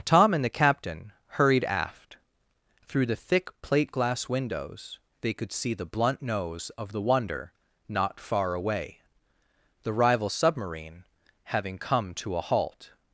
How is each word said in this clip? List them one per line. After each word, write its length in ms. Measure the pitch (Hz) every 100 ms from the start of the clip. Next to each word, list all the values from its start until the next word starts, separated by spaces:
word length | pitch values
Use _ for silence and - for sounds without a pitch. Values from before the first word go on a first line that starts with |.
Tom 300 | - 160 214
and 100 | 170
the 60 | 123
captain 640 | - 147 143 95 80 101 _ _
hurried 360 | - 139 131
aft. 540 | - 95 80 - _ - _ _ _ _ _ _
Through 220 | - 143
the 100 | 123
thick 340 | 110 - 180 - _
plate 320 | - 143 151
glass 360 | 135 120 123 -
windows 720 | 127 127 80 69 - - - _ _
they 120 | 117
could 180 | - 92
see 220 | - 120
the 120 | 98 87
blunt 360 | 110 120 135
nose 480 | 127 107 85 85 - -
of 140 | 104
the 100 | 104
Wonder 500 | 107 131 101 67 - _ _ _ -
not 320 | 104 95 -
far 340 | - 107 95
away, 460 | 90 98 104 76 - _ _ _ _ _ _ _ _
the 80 | -
rival 380 | 110 120 120 104
submarine 760 | - 160 147 95 80 80 85 - _ _ _
having 340 | - 113 98 92
come 360 | - 127 95
to 220 | 87 107 87
a 60 |
halt. 500 | - 120 82 _ - _ _